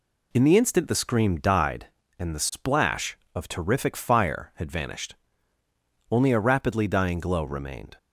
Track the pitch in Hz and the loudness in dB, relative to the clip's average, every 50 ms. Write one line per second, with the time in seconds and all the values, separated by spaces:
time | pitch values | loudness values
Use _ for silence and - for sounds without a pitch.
0 | _ _ _ _ _ _ _ 120 131 151 175 214 247 - - 180 156 - 107 - | _ _ _ _ _ _ _ 4 6 8 8 6 6 4 0 -2 0 0 -4 -4
1 | - - 123 113 110 101 87 76 - 101 95 92 76 71 62 60 - - _ _ | -2 0 0 2 2 2 0 0 2 2 2 2 2 0 -2 -8 -14 -18 _ _
2 | _ _ _ - 90 85 80 76 - - - - _ - 135 151 123 76 53 - | _ _ _ -8 -8 -6 -4 -4 -6 -6 -6 -6 _ -2 0 0 0 0 -2 -4
3 | - - - _ _ _ _ 92 - - - - 82 85 120 131 - 139 - - | -8 -10 -10 _ _ _ _ -10 -10 -8 -8 -6 0 0 0 0 0 -4 -4 -6
4 | - - 120 117 101 78 58 - - - _ - 85 73 69 85 71 60 - - | 0 2 2 2 2 0 -4 -8 -12 -16 _ -10 -10 -6 -6 -8 -8 -8 -10 -12
5 | - - - _ _ _ _ _ _ _ _ _ _ _ _ _ _ _ _ _ | -12 -14 -16 _ _ _ _ _ _ _ _ _ _ _ _ _ _ _ _ _
6 | _ _ 110 120 131 139 123 110 98 123 131 139 - 131 98 110 107 95 92 95 | _ _ 0 2 2 4 2 2 2 2 0 2 0 -2 0 0 0 0 0 0
7 | 92 90 87 85 80 87 90 82 76 67 71 69 69 69 67 57 50 - - _ | 0 0 -2 -4 -2 -2 -2 -2 -2 -4 -6 -8 -8 -8 -12 -12 -14 -18 -20 _
8 | _ _ | _ _